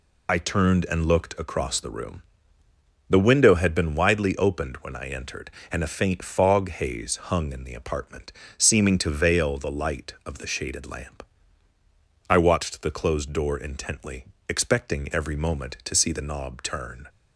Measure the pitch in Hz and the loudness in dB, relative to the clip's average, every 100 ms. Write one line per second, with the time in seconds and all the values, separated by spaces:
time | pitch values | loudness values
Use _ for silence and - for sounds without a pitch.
0 | _ _ - 90 - 104 92 92 85 82 | _ _ -2 0 0 4 4 4 2 0
1 | 80 85 - - - - 65 - 60 55 | 4 2 2 -10 -6 -4 -4 -4 -6 -10
2 | 53 95 - _ _ _ _ _ _ _ | -10 -12 -20 _ _ _ _ _ _ _
3 | _ 95 101 139 120 87 87 82 82 76 | _ 4 6 8 8 8 4 0 0 2
4 | 92 107 98 - 98 87 67 64 - 62 | 2 4 0 2 0 0 -8 -10 -12 -12
5 | 65 65 65 - - - - 87 78 - | -10 -10 -10 -14 -16 -20 -6 -4 -4 -2
6 | 101 90 - - 95 101 92 78 67 58 | -2 -2 -4 2 4 4 0 -6 -6 -6
7 | 55 - - 90 76 65 62 60 - 69 | -8 -8 -2 -2 -2 -8 -12 -14 -8 -8
8 | - - - - - - - 113 101 92 | -8 -20 -20 -20 -20 2 4 6 4 4
9 | 82 73 85 85 76 69 71 71 76 65 | 0 2 4 4 2 -2 -6 -4 -4 -6
10 | - - - 69 - - 69 67 64 64 | -12 -16 -16 -14 -10 -8 -8 -10 -12 -14
11 | 64 _ - _ _ _ _ _ _ _ | -14 _ -20 _ _ _ _ _ _ _
12 | _ _ - 90 85 80 - - - - | _ _ 2 4 4 2 -2 -8 -8 -4
13 | 87 78 73 73 73 71 71 65 - 73 | -2 -2 -4 -4 -4 -6 -8 -10 -10 -12
14 | 69 64 - _ - 85 - 120 - 73 | -12 -14 -18 _ -8 -6 0 0 0 -6
15 | 71 82 78 73 80 76 65 - - - | -2 -4 -2 -2 -2 -4 -8 -12 -4 -2
16 | 82 76 71 73 65 64 - 71 62 62 | 0 -2 -6 -8 -10 -10 -10 -8 -10 -14
17 | - _ _ | -20 _ _